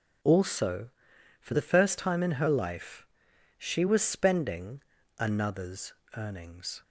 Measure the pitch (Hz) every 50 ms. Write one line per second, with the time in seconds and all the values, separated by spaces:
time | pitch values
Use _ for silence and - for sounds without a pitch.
0 | _ _ _ _ _ 147 160 185 190 - - - 113 95 90 95 110 120 _ _
1 | _ _ - - - - _ _ _ - 214 151 - - - 180 202 190 - -
2 | - 190 175 175 180 180 151 123 151 156 147 123 95 85 87 85 - - - -
3 | - _ _ _ _ _ _ _ _ _ _ _ - - - 170 180 190 220 208
4 | 214 - - - - 190 185 180 147 110 87 85 90 101 131 143 _ _ _ _
5 | _ _ _ - 113 110 104 104 104 104 95 95 92 90 95 98 - - - _
6 | _ _ - 120 107 107 98 87 85 85 85 90 - - - - _ _